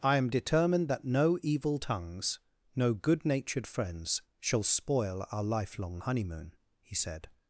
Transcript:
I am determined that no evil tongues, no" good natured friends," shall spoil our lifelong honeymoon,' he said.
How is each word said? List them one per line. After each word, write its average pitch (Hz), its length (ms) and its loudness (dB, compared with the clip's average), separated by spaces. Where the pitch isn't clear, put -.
I 139 140 4
am 127 120 2
determined 165 580 2
that 135 180 -4
no 147 380 4
evil 147 340 0
tongues, 90 640 -4
no" 123 180 4
good 156 320 0
natured 135 420 -2
friends," 85 540 -4
shall 110 240 0
spoil 98 680 0
our 107 120 -2
lifelong 101 560 -4
honeymoon,' 87 540 -4
he - 140 -16
said. 80 340 -6